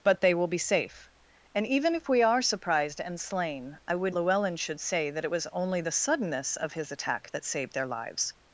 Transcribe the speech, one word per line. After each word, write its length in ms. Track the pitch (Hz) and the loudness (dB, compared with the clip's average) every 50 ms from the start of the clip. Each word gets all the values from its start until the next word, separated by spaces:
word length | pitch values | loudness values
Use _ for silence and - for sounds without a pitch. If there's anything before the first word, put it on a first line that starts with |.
| _ | _
"But 180 | 202 185 - | 4 4 6
they 120 | - 180 175 | 6 6 6
will 140 | 170 180 | 6 2
be 100 | 165 175 | 0 0
safe, 540 | 170 - - 208 165 110 - - - - - _ _ - _ _ _ _ _ - | -2 2 2 2 2 2 -2 -10 -18 -20 -20 _ _ -20 _ _ _ _ _ -2
and 140 | 208 214 | -2 0
even 260 | 233 269 277 285 330 330 | 2 2 2 4 2 0
if 160 | 330 - - | 0 0 2
we 140 | 262 240 233 | 4 6 6
are 180 | 220 233 254 | 6 4 4
surprised 580 | 247 - 220 190 - 175 165 151 147 147 147 - | 2 0 -2 -2 0 2 2 2 2 0 -4 -8
and 200 | 147 180 175 165 | -8 -8 -6 -8
slain 560 | - - 196 185 175 160 147 135 123 135 147 - _ | -8 -4 -2 -2 -2 -2 -4 -6 -10 -12 -14 -12 _
I 60 | - 175 | -4 -2
would 220 | 180 185 190 180 | 0 0 0 0
Llewellyn 420 | 175 170 180 190 202 202 190 175 | 2 2 4 4 4 2 0 -2
should 240 | 160 - - 151 143 | -4 -4 -6 -6 -6
say 300 | - - 190 165 151 147 | -4 -2 0 0 0 0
that 160 | 143 156 151 | -2 -4 -2
it 40 | 151 | -2
was 180 | 175 170 - | -2 -2 -4
only 340 | - - 180 180 185 185 180 | -4 -4 -4 -2 0 -2 -2
the 100 | 165 165 | -2 -2
suddenness 640 | 156 - - 269 311 302 226 170 143 131 143 - - | -2 0 0 0 0 0 0 -2 -2 -4 -4 -6 -6
of 200 | - - 151 - | -4 -6 -6 -4
his 180 | 160 151 - | -6 -6 -6
attack 380 | 143 - - 135 123 104 - - | -8 -6 -4 -4 -4 -4 -4 -8
that 120 | - 143 | -10 -8
saved 320 | - - - 147 135 - - | -6 -4 -4 -4 -4 -4 -4
their 100 | 135 131 | -6 -4
lives. 480 | 127 123 113 113 - - - - - - _ _ _ | -4 -6 -8 -8 -8 -6 -6 -6 -6 -6 _ _ _